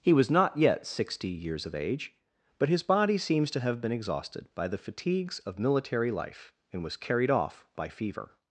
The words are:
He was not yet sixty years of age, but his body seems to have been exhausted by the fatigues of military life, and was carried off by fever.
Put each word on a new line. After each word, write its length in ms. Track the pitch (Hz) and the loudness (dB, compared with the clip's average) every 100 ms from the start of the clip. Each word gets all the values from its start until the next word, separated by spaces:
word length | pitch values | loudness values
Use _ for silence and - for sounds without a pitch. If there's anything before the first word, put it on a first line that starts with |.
He 120 | - | 8
was 180 | 147 127 | 6 6
not 260 | 165 190 143 | 4 4 4
yet 280 | 151 82 - | 4 4 -4
sixty 400 | - 107 - 95 | -6 -6 -4 -6
years 380 | 87 85 78 | -6 -6 -6
of 100 | 85 | -6
age, 400 | 76 78 139 - _ _ _ _ _ | -6 -4 -4 -8 _ _ _ _ _
but 120 | 147 | 0
his 140 | 175 | 0
body 340 | - 196 208 202 | 2 2 2 0
seems 340 | - 156 151 | 2 2 2
to 80 | 139 | 0
have 220 | 123 120 | -2 -2
been 100 | 117 | -2
exhausted 560 | 120 101 73 - - - | -2 -2 -4 -4 -12 -12
by 120 | - 87 | -6 -4
the 100 | 95 | -4
fatigues 640 | - - 180 185 87 - | -8 -6 -2 -2 -4 -8
of 200 | - 95 | -10 -2
military 520 | 120 139 - 123 120 | 0 0 0 -2 -2
life, 420 | 95 - - - _ _ | -2 -6 -12 -20 _ _
and 100 | 92 | -8
was 140 | 80 - | -8 -10
carried 320 | - 120 127 | -4 0 2
off 360 | 127 76 - _ | 2 0 -8 _
by 120 | - 82 | -10 -8
fever. 440 | - 107 - 50 _ _ | -6 -6 -6 -14 _ _